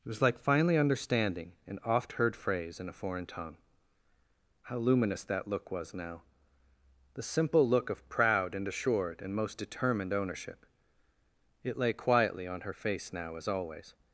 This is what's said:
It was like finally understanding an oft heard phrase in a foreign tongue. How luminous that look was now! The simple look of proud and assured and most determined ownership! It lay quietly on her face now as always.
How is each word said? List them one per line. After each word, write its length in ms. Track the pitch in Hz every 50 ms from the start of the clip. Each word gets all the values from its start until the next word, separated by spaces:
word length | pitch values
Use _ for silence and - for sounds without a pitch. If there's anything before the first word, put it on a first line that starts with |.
| _
It 60 | 113
was 120 | 110 -
like 180 | 143 123 123 -
finally 380 | - - 139 147 165 175 170
understanding 760 | 156 147 143 135 120 - - 127 117 110 101 87 85 82 87 - _ _
an 120 | - 101 - -
oft 280 | 113 113 123 - - -
heard 220 | - 120 117 -
phrase 440 | - - 104 98 90 82 82 85 -
in 100 | 92 90
a 40 | -
foreign 340 | - - 95 90 90 87
tongue. 300 | - - 90 85 80 82 - _ _ _ _ _ _ _ _ _ _ _ _ _ _ _ _ _ _ _ _ _
How 140 | - 127
luminous 460 | 120 117 123 131 127 113 101 95 - -
that 220 | - 98 95 -
look 220 | 101 101 95 - -
was 240 | 98 90 82 - -
now! 300 | 92 87 85 85 85 _ _ _ _ _ _ _ _ _ _ _ _ _ _ _ _ _ _ _
The 80 | 135
simple 460 | 117 - - 165 160 151 - 165 139
look 220 | 117 123 123 117 -
of 180 | 101 - - -
proud 460 | - - 117 113 110 98 92 90 98
and 120 | 98 98
assured 540 | 98 - - - 131 120 101 92 85 80 -
and 140 | 98 95 98
most 240 | 107 110 101 - -
determined 560 | 107 - - - 127 127 120 104 95 92 101
ownership! 500 | 101 98 92 85 - - - - _ _ _ _ _ _ _ _ _ _ _ _ _ _ _ _ _ _ _ _ _ -
It 140 | 135 120 127
lay 140 | 127 117
quietly 560 | 110 - - 127 123 120 113 - - 92 90 90
on 140 | 90 87
her 100 | - 101
face 400 | 90 - - 110 101 87 - -
now 240 | - 87 85 82 82
as 120 | 80 - 107
always. 460 | 98 95 90 80 78 80 - - _ _ _ _